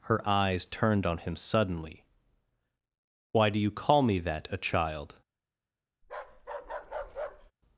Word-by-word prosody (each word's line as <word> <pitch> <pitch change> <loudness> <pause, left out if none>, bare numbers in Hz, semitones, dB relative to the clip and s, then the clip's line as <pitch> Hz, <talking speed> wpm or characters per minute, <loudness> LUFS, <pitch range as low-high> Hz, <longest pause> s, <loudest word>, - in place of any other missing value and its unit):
Her 110 -2 0
eyes 100 -3 +2
turned 105 -3 +1
on 85 -1 -1
him 85 0 -7
suddenly. 85 -6 -1 1.3
"Why 110 -2 +5
do 105 +1 -1
you 105 -1 +1
call 145 +5 +4
me 100 -7 +2
that 80 -3 -5
a - - -5
child?" 80 -2 -2
100 Hz, 110 wpm, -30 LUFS, 85-110 Hz, 1.3 s, Why